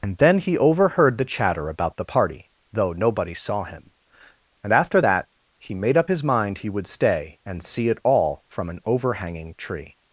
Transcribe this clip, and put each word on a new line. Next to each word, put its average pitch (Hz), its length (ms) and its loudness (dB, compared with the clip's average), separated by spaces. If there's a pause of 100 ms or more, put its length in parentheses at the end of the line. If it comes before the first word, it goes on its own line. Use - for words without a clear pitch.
And 98 140 -4
then 180 220 6
he 180 180 0
overheard 160 600 4
the 131 80 0
chatter 82 440 -2
about 80 280 -4
the 90 80 -6
party, 90 480 -2 (220)
though 98 200 0
nobody 92 420 -2
saw 104 300 -6
him; - 260 -16 (720)
and 104 100 0
after 175 280 4
that 101 300 2 (300)
he - 160 -12
made 107 220 0
up 165 140 2
his 170 160 -4
mind 107 360 -2
he 107 100 -8
would 98 180 -6
stay 80 580 -2
and 90 180 -10
see 117 260 -4
it 110 140 -2
all 90 440 0
from 90 220 -8
an 85 160 -12
overhanging 92 680 -4
tree." - 420 -12 (140)